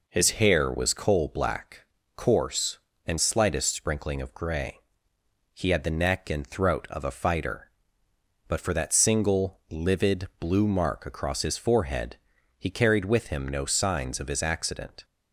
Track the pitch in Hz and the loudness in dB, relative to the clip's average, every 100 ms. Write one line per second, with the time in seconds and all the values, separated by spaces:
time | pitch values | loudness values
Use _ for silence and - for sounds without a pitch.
0 | _ 90 90 - 107 85 67 64 64 - | _ 2 2 4 4 6 2 0 -2 0
1 | - 95 69 71 60 - - - _ _ | 2 2 2 -2 -2 -2 -10 -20 _ _
2 | _ - - 101 65 - - - _ _ | _ -4 2 2 2 -4 -6 -8 _ _
3 | - 80 - 113 104 69 - - - 73 | -6 -2 0 2 0 0 -2 -4 -6 -6
4 | 76 69 65 - 82 78 65 - _ _ | -4 -6 -8 -6 -4 -4 -4 -10 _ _
5 | _ _ _ _ _ - 92 85 80 80 | _ _ _ _ _ -4 0 0 0 0
6 | 90 92 - 73 71 - 95 71 - 78 | 0 0 -4 -6 -6 0 0 0 -4 -6
7 | 69 - 92 85 65 52 - _ _ _ | -6 -2 -2 0 -4 -8 -14 _ _ _
8 | _ _ _ _ _ 80 - 82 - - | _ _ _ _ _ -4 -2 -2 0 2
9 | - 110 101 98 95 - _ 80 85 95 | 4 4 2 2 0 -6 _ -2 0 2
10 | 101 95 92 _ 85 95 104 95 82 - | 2 0 -4 _ 0 4 4 2 0 -2
11 | - - 71 69 80 - - 117 69 65 | -10 -6 -4 -2 -4 -2 2 2 2 -4
12 | 60 - _ _ _ _ 95 - 117 107 | -6 -12 _ _ _ _ -8 2 4 4
13 | 95 113 - 71 67 69 69 - 98 82 | 2 0 0 -6 -4 -4 -2 0 0 0
14 | 64 - 69 71 80 80 - - - - | -4 -6 -4 -2 -2 -2 -4 -6 -12 -16
15 | - _ _ | -20 _ _